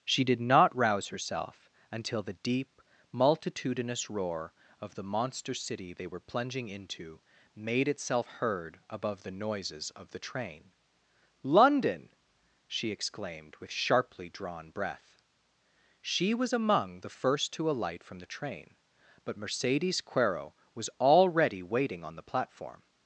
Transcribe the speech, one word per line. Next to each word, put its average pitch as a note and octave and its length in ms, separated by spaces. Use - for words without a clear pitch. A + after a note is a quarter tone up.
She - 200
did B2 180
not C3+ 340
rouse G#2+ 340
herself - 600
until A2 320
the G2+ 100
deep, B2 480
multitudinous B2 960
roar E2+ 440
of G#2 160
the G2+ 80
monster A#2 500
city F#2+ 400
they F#2 140
were F2 120
plunging B2 500
into F2+ 520
made A#2 320
itself C3+ 420
heard F#2 520
above G#2 340
the G2 80
noises F#2+ 600
of - 200
the - 80
train." F#2 520
London!" D#3+ 720
she A2 240
exclaimed E2 640
with - 160
sharply B2 560
drawn E2 420
breath. - 500
She G3 320
was A#3+ 200
among D#3+ 480
the G2+ 100
first - 440
to D#3+ 180
alight F2+ 320
from F#2 160
the F2+ 80
train, A2 480
but A#2 100
Mercedes C3+ 680
Quero F2 520
was A2+ 160
already D3+ 640
waiting F#2+ 420
on D#2 100
the E2 80
platform. - 600